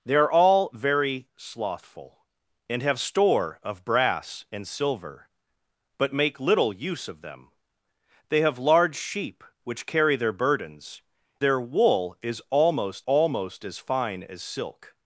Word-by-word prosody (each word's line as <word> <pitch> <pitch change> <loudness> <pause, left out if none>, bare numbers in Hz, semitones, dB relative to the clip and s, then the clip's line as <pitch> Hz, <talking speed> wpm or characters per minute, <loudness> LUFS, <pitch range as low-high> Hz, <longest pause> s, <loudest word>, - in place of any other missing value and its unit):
They 135 +4 0
are 150 0 +5
all 190 +3 +6
very 135 +1 0
slothful, - - -10 0.4
and 120 +1 -3
have 140 -2 0
store 195 +9 +1
of 100 -3 -9
Brass - - 0
and 100 -2 -10
Silver, 135 - -5 0.7
but 140 0 0
make 145 0 +1
little 120 -4 +3
use 165 - -7
of 80 - -13
them. 65 -1 -16 0.8
They 155 - +3
have 155 -4 +2
large 155 +4 +4
Sheep 205 +6 -6 0.2
which 120 -1 -8
carry 155 -2 +3
their 115 -4 -1
Burdens, 110 - -3 0.4
their 135 -2 +3
Wool 120 - +1
is 115 -1 -6
almost 145 - +1
almost 140 - 0
as - - -9
fine 120 -8 -3
as - - -13
Silk. - - -9
135 Hz, 140 wpm, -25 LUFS, 115-150 Hz, 0.8 s, all